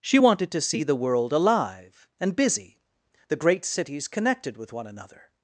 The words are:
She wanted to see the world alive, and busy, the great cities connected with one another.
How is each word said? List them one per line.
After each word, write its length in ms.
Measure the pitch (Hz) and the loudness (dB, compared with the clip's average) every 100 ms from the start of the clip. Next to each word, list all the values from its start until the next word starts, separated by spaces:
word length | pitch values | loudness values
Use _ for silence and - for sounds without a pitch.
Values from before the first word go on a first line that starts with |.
She 160 | - 269 | 4 6
wanted 340 | 247 208 180 | 6 4 0
to 100 | 165 | -2
see 220 | - 156 | -4 -4
the 120 | 147 135 | -2 0
world 380 | 127 123 120 | 2 0 0
alive, 720 | 151 190 226 107 92 92 _ _ _ | 2 2 2 -2 -8 -20 _ _ _
and 120 | 185 | -2
busy, 460 | 180 269 - 92 _ _ _ _ _ _ | 0 0 0 -10 _ _ _ _ _ _
the 80 | 143 | 0
great 300 | 160 185 - | 2 2 -4
cities 420 | - 156 143 - | -6 -6 -8 -8
connected 480 | - 233 254 - 110 | -4 -2 -2 -8 -12
with 160 | 110 | -12
one 160 | 117 110 | -12 -12
another. 420 | 104 98 - - _ | -14 -18 -20 -20 _